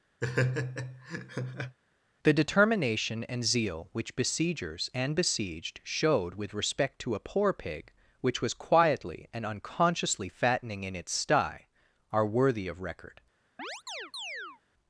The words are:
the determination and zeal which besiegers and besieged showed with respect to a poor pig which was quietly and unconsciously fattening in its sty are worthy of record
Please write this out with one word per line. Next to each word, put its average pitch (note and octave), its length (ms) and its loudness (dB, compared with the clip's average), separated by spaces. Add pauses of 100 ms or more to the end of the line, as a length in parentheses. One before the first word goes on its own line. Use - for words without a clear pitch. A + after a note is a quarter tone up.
(2250)
the D3+ 120 6
determination D3+ 880 2
and B2 200 -4
zeal G#2+ 500 0
which - 220 -4
besiegers B2+ 800 -2
and C3 220 -2
besieged F#2 680 -2
showed G#2+ 480 2
with G2+ 200 -8
respect G#2 460 -2
to A2+ 160 -2
a G2 40 -4
poor G3 340 0
pig - 400 -8 (260)
which B2 220 0
was B2 120 0
quietly - 800 2
and A#2 120 -6
unconsciously A2+ 840 0
fattening A#2 560 0
in F#2+ 140 -6
its - 160 -8
sty E2 540 0 (440)
are A2 160 4
worthy A2+ 400 4
of F2 140 -6
record - 400 -10 (1700)